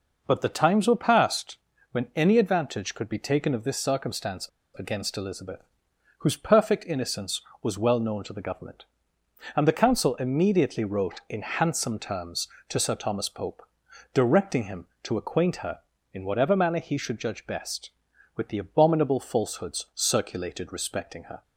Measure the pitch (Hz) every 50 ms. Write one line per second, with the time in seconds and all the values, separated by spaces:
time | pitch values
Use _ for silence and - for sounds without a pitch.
0 | _ _ _ _ _ - 135 - - 113 - - 151 165 196 214 185 233 240 233
1 | - - 233 214 135 - - - - - - _ _ _ _ _ _ _ - 123
2 | 120 - _ 160 156 185 220 240 208 - 196 175 151 - - 113 95 - - -
3 | 113 - 107 104 - - 139 147 - - 135 110 113 135 - - - 139 135 135
4 | - 123 104 - - 107 92 90 - - _ _ _ _ _ - 98 - 110 101
5 | 92 - - 107 95 98 90 - 95 92 87 - _ _ _ _ _ _ _ _
6 | _ _ _ _ - 156 - - - - 208 220 214 - 208 196 - 180 160 131
7 | 120 - - - 101 95 - - _ - - _ - 117 98 98 107 120 123 120
8 | 113 110 107 104 95 - 104 104 95 92 - - - - - - - _ _ _
9 | _ _ _ _ _ _ _ _ - - - 151 151 151 156 - 220 247 254 -
10 | - 143 127 - 131 127 131 147 180 208 202 180 139 117 - - 110 98 101 101
11 | 98 90 - - _ _ - 107 - - - - 165 165 151 - - 127 110 101
12 | - - 101 92 87 85 85 - - _ - - _ _ - 127 - - 113 -
13 | - 110 101 98 - - _ - 98 90 - - - _ _ _ _ _ - -
14 | - _ _ 135 127 117 147 196 196 - - 135 107 95 95 90 87 _ _ _
15 | - - 113 107 - - - 160 175 180 - - - 87 82 - _ _ _ _
16 | _ _ - 95 95 95 101 113 135 151 202 190 180 165 170 165 - - 147 139
17 | - - 120 107 - 113 98 - _ - 101 85 - - - - - - _ _
18 | _ _ _ _ - _ _ - 110 - - 101 95 - _ 156 156 165 165 156
19 | 147 131 139 123 - - - 117 107 - - - - 87 - - - _ _ -
20 | - - - 113 - - - 92 90 85 - - 90 - - - - - - 101
21 | - - - 82 - - - - _ _ _